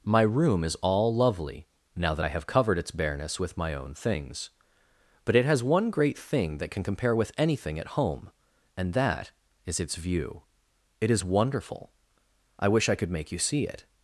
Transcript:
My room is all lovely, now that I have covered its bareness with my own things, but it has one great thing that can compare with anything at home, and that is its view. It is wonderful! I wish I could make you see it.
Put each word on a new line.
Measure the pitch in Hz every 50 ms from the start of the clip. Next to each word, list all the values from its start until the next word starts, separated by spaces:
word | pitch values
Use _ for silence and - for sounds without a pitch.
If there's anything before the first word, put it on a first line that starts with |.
| _
My | 107 110 113 113
room | 107 110 135 170 156 104 87 80
is | 82 -
all | - - 92 95 101 113 117 113
lovely, | 117 123 127 104 87 78 69 - 78 - _ _ _ _ _ _
now | 87 87 80 78
that | 76
I | 78 76
have | 76 82 -
covered | - - 131 123 107 95 85
its | 82 -
bareness | - 80 78 76 71 71 76 73 - -
with | 92 82 -
my | - 82 80 76
own | 69 67 69 71
things, | - - 120 101 76 71 65 - - - - _ _ _ _ _ _ _ _ _ _ _ _ _ _ _
but | - 110
it | 123 123
has | 143 156 123 120
one | 127 160 185 220 233
great | 202 151 147 147 - -
thing | - - - 135 92 78 76 73
that | 85 80
can | - 101 90
compare | - 101 - 123 120 113
with | 110 107 - -
anything | - 151 170 151 127 - 80 78 78
at | - - - -
home, | 139 92 73 - - - _ _ _ _ _ _ _ _ _
and | - 92 90 87
that | 127 135 120 82 - 50 - _ _ _ _ _ _ _
is | 90 85 -
its | 87 76 -
view. | 87 82 92 90 85 67 - - - _ _ _ _ _ _ _ _ _ _ _ _
It | 110 110
is | 117 101 92
wonderful! | 90 92 101 113 139 135 117 - - - 90 - _ _ _ _ _ _ _ _ _ _ _ _ _ _ -
I | 101
wish | 101 107 113 - -
I | 104
could | - 104 85
make | 87 80 80 -
you | 90 85
see | - - 147 151 107
it. | - - - - _ _ _